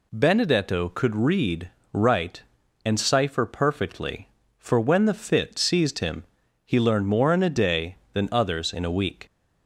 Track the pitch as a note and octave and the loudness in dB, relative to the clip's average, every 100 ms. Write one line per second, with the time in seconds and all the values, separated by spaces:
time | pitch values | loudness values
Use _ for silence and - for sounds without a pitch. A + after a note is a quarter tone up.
0 | _ A2 C#3+ G#3+ G#3 A2+ F#2+ F2+ F2 - | _ 0 2 2 2 0 0 -2 -2 -2
1 | B2+ G#2+ B2+ G3 A2 E2 F2 _ _ G2+ | -2 0 0 0 0 -4 -8 _ _ 0
2 | A2+ G#2+ E2+ - - _ _ _ A2 G#2+ | 2 2 -4 -12 -20 _ _ _ -2 -2
3 | - C#3 C#3 - A2+ - C#3+ - F#2 - | 0 0 0 -2 -4 0 -2 0 -6 -4
4 | C#2 - - _ _ _ - A#2+ A2+ F3+ | -8 -8 -16 _ _ _ -2 0 2 2
5 | G#3+ G3 - C#3+ E2 - - F3 D#3 - | 2 0 0 0 0 -4 -2 0 0 -2
6 | E2 D#2+ - _ _ _ _ B2 A#2 G#2+ | -6 -6 -14 _ _ _ _ 2 2 2
7 | G2 G#2+ C#3 F3 F#3 C3 F#2+ E2 E2+ - | 2 2 2 2 0 2 2 2 -2 -12
8 | _ G2+ G2+ A#2+ G2 E2 - G2 F2 F2+ | _ -4 -2 0 0 -2 -4 -4 -2 -2
9 | F#2+ - - _ _ _ | -2 -6 -20 _ _ _